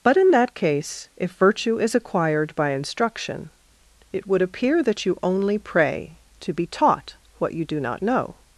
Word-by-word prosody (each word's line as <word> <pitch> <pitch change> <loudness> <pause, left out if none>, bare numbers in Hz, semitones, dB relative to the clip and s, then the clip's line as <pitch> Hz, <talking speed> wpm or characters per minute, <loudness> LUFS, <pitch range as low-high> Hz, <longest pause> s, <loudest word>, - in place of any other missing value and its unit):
But 245 +6 +6
in 380 -1 +7
that 245 -4 +4
case, 150 -5 -2
if 180 -1 -4
virtue 210 +5 +3
is 225 +1 0
acquired 165 -9 0
by 150 -2 0
instruction, 145 +12 -4 0.6
it 195 +1 -6
would 190 -1 +2
appear 250 - +1
that 215 -5 -1
you 180 -2 0
only 195 +3 +1
pray 165 -4 0 0.2
to 180 - -5
be 170 - -3
taught 295 - +1 0.2
what - - -2
you 165 - -4
do 155 0 -4
not 130 +5 -5
know. 245 +6 -1
190 Hz, 175 wpm, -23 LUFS, 160-225 Hz, 0.6 s, in